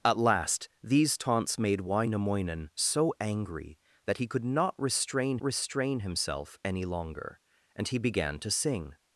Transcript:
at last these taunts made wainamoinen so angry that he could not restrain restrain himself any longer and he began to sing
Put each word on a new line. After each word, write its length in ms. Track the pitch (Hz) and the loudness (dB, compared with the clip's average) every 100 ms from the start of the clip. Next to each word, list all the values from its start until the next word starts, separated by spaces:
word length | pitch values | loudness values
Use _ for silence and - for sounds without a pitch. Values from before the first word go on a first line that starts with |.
at 140 | 117 117 | 4 4
last 500 | 117 98 76 - - _ | 4 4 2 -2 -4 _
these 360 | 110 143 151 - | 2 4 4 2
taunts 420 | 127 117 - - | 2 2 2 0
made 220 | 107 98 | 2 2
wainamoinen 880 | 92 101 113 107 101 101 90 82 78 | 2 0 2 0 2 0 0 -4 -8
so 380 | - - 147 160 - | -2 0 2 2 0
angry 580 | 107 104 104 80 71 76 _ _ | -2 -2 -4 -8 -10 -16 _ _
that 120 | - 101 | -4 -2
he 100 | 123 | 0
could 160 | 131 | -2
not 300 | 117 143 185 - | 0 0 -2 -2
restrain 640 | 139 - - 135 131 127 | -2 0 0 0 0 0
restrain 600 | 139 - - 139 135 131 | -2 -2 -4 -2 -2 -2
himself 580 | 98 87 - 71 76 - | -2 -2 -2 -4 -8 -8
any 220 | 98 92 90 | -4 -2 -2
longer 540 | 87 82 78 - - _ _ _ - | -4 -4 -8 -10 -12 _ _ _ -6
and 120 | 110 | -2
he 100 | 123 | 0
began 400 | 117 98 76 73 | 2 2 0 -4
to 120 | 107 | -2
sing 440 | - 156 113 73 - _ | 0 0 -2 -6 -14 _